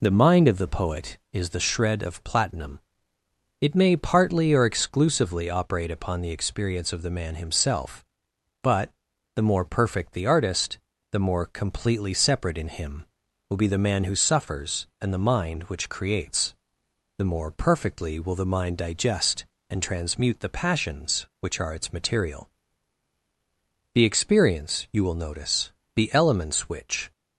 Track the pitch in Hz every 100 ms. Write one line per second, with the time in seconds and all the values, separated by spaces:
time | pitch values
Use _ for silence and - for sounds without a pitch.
0 | 107 98 147 180 151 92 90 - 87 76
1 | - - _ 101 87 90 - - 110 107
2 | 92 - - 120 104 82 76 71 _ _
3 | _ _ _ _ _ _ 147 180 185 175
4 | - 180 185 170 160 143 117 - - 135
5 | 156 - 107 87 85 87 90 87 85 82
6 | - 90 87 80 - - 98 90 85 87
7 | 85 87 82 80 82 - 143 98 64 -
8 | _ _ _ _ _ _ 131 101 - _
9 | _ _ _ - 110 98 90 - 117 95
10 | 82 - 98 165 104 90 - - _ _
11 | _ 104 95 87 87 - 98 - 117 117
12 | 101 92 - 139 92 80 80 - 73 73
13 | - _ _ _ _ 101 107 98 101 98
14 | 95 98 - 156 - 71 73 - - _
15 | 101 92 104 123 82 82 87 92 - -
16 | 95 104 - - - _ _ _ _ _
17 | _ - 95 82 80 - 165 170 - -
18 | 82 78 87 90 92 92 90 87 85 85
19 | 127 92 - - - _ _ 98 - 90
20 | 85 - 123 107 90 - 175 165 - 71
21 | 76 - - _ 92 - 82 80 - 85
22 | - 117 85 69 - _ _ _ _ _
23 | _ _ _ _ _ _ _ _ _ 123
24 | 113 - - 214 151 80 76 - - 104
25 | 92 82 78 76 73 - - _ _ -
26 | 110 143 165 104 78 - - - - -
27 | - _ _